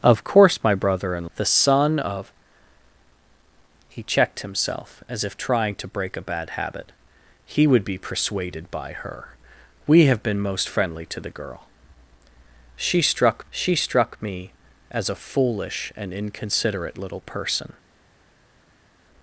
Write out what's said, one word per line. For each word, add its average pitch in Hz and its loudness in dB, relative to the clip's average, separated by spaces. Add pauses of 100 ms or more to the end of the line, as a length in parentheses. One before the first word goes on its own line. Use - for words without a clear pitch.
"Of 120 6
course 196 6
my 107 4
brother 95 0
in 87 -6
the 107 -2
son 143 2
of..." 101 -6 (1600)
He 117 -12
checked - 0
himself - -6
as 113 -4
if 101 -4
trying 110 0
to - -10
break 95 -6
a 90 -10
bad 85 -4
habit. - -8 (540)
"He 151 4
would 120 6
be 95 -4
persuaded 90 -6
by 71 -8
her. - -12 (520)
We 156 8
have 123 4
been 101 0
most 98 -2
friendly 82 -2
to - -10
the 85 -10
girl!" - -12 (1080)
"She - 0
struck - 2
she - -2
struck - 0
me 92 -8 (400)
as 113 -2
a 98 -4
foolish 113 -2
and 98 -8
inconsiderate 98 -4
little 95 -8
person. - -6 (1500)